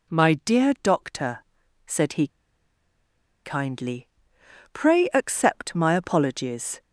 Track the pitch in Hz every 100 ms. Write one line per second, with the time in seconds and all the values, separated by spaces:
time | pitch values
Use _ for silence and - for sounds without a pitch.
0 | _ 165 160 156 - 233 269 277 202 185
1 | - - 131 117 _ _ _ _ - -
2 | 151 - 151 _ _ _ _ _ _ _
3 | _ _ _ _ - 143 139 127 123 123
4 | _ _ _ _ _ - _ - 302 339
5 | 359 269 - - - - - 175 160 175
6 | - 165 143 - 127 120 - - _